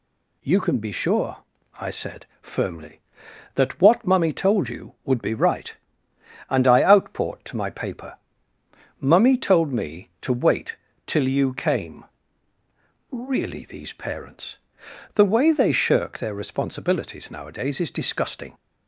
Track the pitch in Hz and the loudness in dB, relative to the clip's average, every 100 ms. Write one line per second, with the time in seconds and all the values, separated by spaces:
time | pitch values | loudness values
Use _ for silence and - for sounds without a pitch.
0 | _ _ _ _ 135 185 - 127 104 95 | _ _ _ _ 0 2 2 0 -2 -4
1 | 165 214 117 - _ _ _ - 95 - | -2 0 -2 -8 _ _ _ -10 -10 -8
2 | - - - _ - - 101 82 76 - | -10 -12 -20 _ -8 -2 -2 -4 -14 -20
3 | _ _ - - - - 135 - 196 240 | _ _ -20 -20 -8 0 0 6 6 6
4 | 180 185 165 - 196 214 120 82 104 _ | 2 2 2 0 0 2 -2 -6 -12 _
5 | - 127 - 110 175 151 - - _ _ | -2 -2 0 0 0 0 -10 -18 _ _
6 | _ _ _ - - 135 127 123 165 202 | _ _ _ -20 -2 2 4 4 6 6
7 | - - 85 - - 117 98 - 107 - | 4 -4 -4 -6 -8 -6 -6 -6 -8 -8
8 | 73 - _ _ _ _ _ _ _ _ | -14 -18 _ _ _ _ _ _ _ _
9 | 135 175 240 254 - 175 156 123 78 85 | 4 6 6 2 4 2 4 -2 -4 -8
10 | - _ - 123 160 104 - - _ _ | -16 _ -4 2 2 0 -6 -16 _ _
11 | - 156 131 135 135 127 160 123 82 76 | -4 0 2 2 0 0 -2 -2 -4 -14
12 | - _ _ _ _ _ _ _ _ _ | -20 _ _ _ _ _ _ _ _ _
13 | _ 233 262 254 107 - - - 76 - | _ -10 -4 -4 -4 -8 -12 -14 -14 -10
14 | - 80 71 - - - _ _ - - | -8 -8 -10 -16 -16 -16 _ _ -20 -20
15 | - - 202 226 311 302 202 123 - 131 | -4 2 4 4 4 4 2 2 2 2
16 | 82 - 113 101 104 - 107 - 107 180 | 0 -6 -6 -6 -6 -4 -4 -4 -2 -2
17 | - 76 - 76 73 - 127 135 165 - | -4 -14 -14 -12 -12 -6 -6 -4 -6 -4
18 | - - - - - _ _ _ | -4 -4 -4 -6 -14 _ _ _